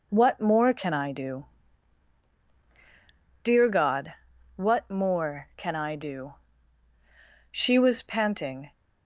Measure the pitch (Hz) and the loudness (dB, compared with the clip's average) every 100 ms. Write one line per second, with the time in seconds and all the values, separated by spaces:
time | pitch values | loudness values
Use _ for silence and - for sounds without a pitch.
0 | _ 208 247 - 214 220 247 247 185 151 | _ 4 4 2 2 4 4 0 -2 -4
1 | 143 135 135 131 139 _ _ _ _ _ | -4 -6 -8 -8 -12 _ _ _ _ _
2 | _ _ _ _ _ _ _ - - _ | _ _ _ _ _ _ _ -20 -20 _
3 | _ _ _ _ 233 240 240 190 147 135 | _ _ _ _ 2 4 4 4 2 0
4 | 139 - _ _ - - 196 240 - 196 | -6 -18 _ _ -20 -4 0 0 -2 -4
5 | 190 180 156 143 - - 180 160 151 151 | 0 0 -2 -6 -16 -10 -6 -4 -6 -6
6 | 151 135 135 - _ _ _ _ _ _ | -10 -10 -14 -18 _ _ _ _ _ _
7 | _ _ _ _ _ - - 254 254 233 | _ _ _ _ _ -4 2 4 4 2
8 | - 220 214 208 143 131 147 _ _ _ | -4 -4 -2 -4 -8 -10 -16 _ _ _